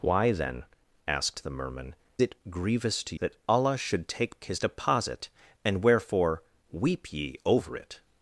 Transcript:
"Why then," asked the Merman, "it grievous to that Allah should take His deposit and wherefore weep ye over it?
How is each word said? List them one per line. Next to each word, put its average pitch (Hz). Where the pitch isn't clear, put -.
"Why 101
then," 67
asked -
the 76
Merman, 65
"it -
grievous 107
to -
that -
Allah 131
should 90
take -
His -
deposit -
and 98
wherefore 98
weep 139
ye 73
over 104
it? -